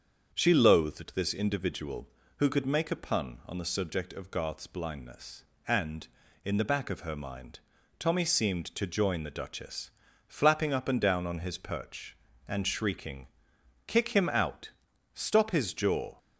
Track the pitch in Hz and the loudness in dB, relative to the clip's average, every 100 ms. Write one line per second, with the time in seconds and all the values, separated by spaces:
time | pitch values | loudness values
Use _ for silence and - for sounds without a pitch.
0 | _ _ _ - 170 160 113 90 78 - | _ _ _ 0 4 8 10 8 6 -6
1 | 85 - 87 87 104 95 90 - 73 64 | -6 -2 -2 0 0 0 -2 -4 -6 -8
2 | - _ _ _ 143 143 127 147 160 160 | -10 _ _ _ 0 2 0 -2 -2 -6
3 | - 104 65 58 - 90 85 - 87 95 | -2 -2 -2 -12 -8 -6 -4 -4 -2 -4
4 | 87 80 87 92 80 78 - 90 82 73 | -6 -12 -6 -4 -4 -6 -10 -6 -6 -8
5 | 62 - - - _ _ - 117 80 78 | -12 -16 -16 -18 _ _ -2 0 0 -8
6 | - _ - _ 101 101 107 143 - 90 | -12 _ -20 _ -2 0 0 -2 -2 -6
7 | 82 73 71 64 62 - _ _ _ _ | -6 -6 -8 -10 -14 -20 _ _ _ _
8 | 165 175 165 - 110 90 82 - 95 104 | -2 0 0 2 2 0 -4 -6 -4 2
9 | 101 85 76 73 67 - - - - _ | 2 2 -4 -6 -8 -10 -10 -12 -12 _
10 | _ _ _ - 151 156 151 135 131 127 | _ _ _ 4 4 4 0 -2 0 2
11 | 98 90 90 85 90 - - 73 - - | 2 2 -2 -4 -6 -8 -6 -8 -6 -14
12 | - - _ _ - 101 92 - 107 90 | -16 -20 _ _ -6 -4 -2 0 -2 -2
13 | 80 67 65 _ _ _ _ _ - 233 | -8 -10 -14 _ _ _ _ _ 0 0
14 | 226 202 170 117 80 - - _ _ _ | 4 2 2 2 0 -2 -20 _ _ _
15 | _ - - 214 214 170 104 - 101 80 | _ -6 4 4 4 0 0 0 2 2
16 | 53 - _ | -2 -12 _